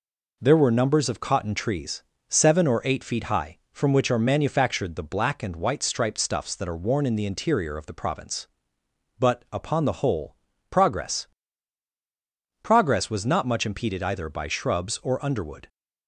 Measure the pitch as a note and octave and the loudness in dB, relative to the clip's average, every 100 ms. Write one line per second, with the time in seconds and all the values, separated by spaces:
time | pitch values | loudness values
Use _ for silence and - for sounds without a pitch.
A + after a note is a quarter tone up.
0 | _ _ _ _ A#2 D#3+ C3+ A#2 C3+ D3+ | _ _ _ _ 4 6 6 4 4 2
1 | C3+ G#2 - C3+ G#2 G#2 - F2+ C2+ - | 0 -4 0 0 0 -4 -2 -4 -6 -12
2 | _ _ _ - D#3 D#3+ E3 A2+ C#3+ C3 | _ _ _ 4 4 6 4 2 0 -2
3 | - A#2 A2 G#2 D#2 - _ - C#3+ C3+ | -2 -4 0 -2 -2 -14 _ -2 2 4
4 | - A#2+ A#2 D3 C#3 - B2+ - F#2+ E2 | 2 2 2 2 2 2 0 0 -4 -6
5 | D#2 F#2+ A#2+ - G#2 E2 F2+ - - - | -6 -2 -2 -2 -8 -4 -4 -2 -4 -2
6 | A2+ - - E2+ - - E2+ E2+ G2 C#3 | -4 -2 -4 -4 -4 -8 -6 -4 -2 0
7 | C#3 G#2+ G#2 F#2 - C3+ D#2 D2+ - E2+ | 0 0 -2 -4 0 0 0 -6 -10 -6
8 | F2+ D#2 E2 - - _ _ _ _ _ | -6 -6 -8 -10 -10 _ _ _ _ _
9 | _ _ B2 A#2+ _ G#2 - D#3+ C3+ F#2 | _ _ 2 2 _ -10 -4 0 0 0
10 | C3+ E2 C#2+ _ _ _ _ F#3 F#3+ F#2 | 0 0 -4 _ _ _ _ 2 2 0
11 | - - - _ _ _ _ _ _ _ | -6 -8 -8 _ _ _ _ _ _ _
12 | _ _ _ _ _ _ - A3+ E3 G#2 | _ _ _ _ _ _ 4 4 6 0
13 | - G#2+ G#2+ F3+ B2+ A#2 A2 G2 A#2 F#2 | 0 -2 0 0 0 -2 -2 -2 -4 -2
14 | F#2 F#2+ D#2+ D#2 D2 - C#3 F2+ F#2+ - | -2 -4 -6 -6 -6 -4 -2 -2 -2 -6
15 | C3+ B2+ C#3 A#2+ D2+ - - _ _ _ | -4 -2 -2 -4 -4 -10 -18 _ _ _